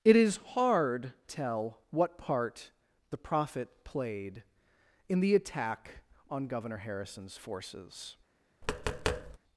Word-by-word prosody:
It 220 0 +12
is 220 -4 +8
hard 155 - +3
tell 115 -6 -3
what 175 +2 +3
part 120 - -2 0.4
the - - -6
Prophet 150 -5 -2
played 105 -6 -5 0.7
in 185 -1 +4
the 200 +2 +5
attack 115 - +1 0.3
on 135 -1 -3
Governor 120 -3 -5
Harrison's 100 -1 -8
forces. - - -10
130 Hz, 100 wpm, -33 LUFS, 110-175 Hz, 0.7 s, It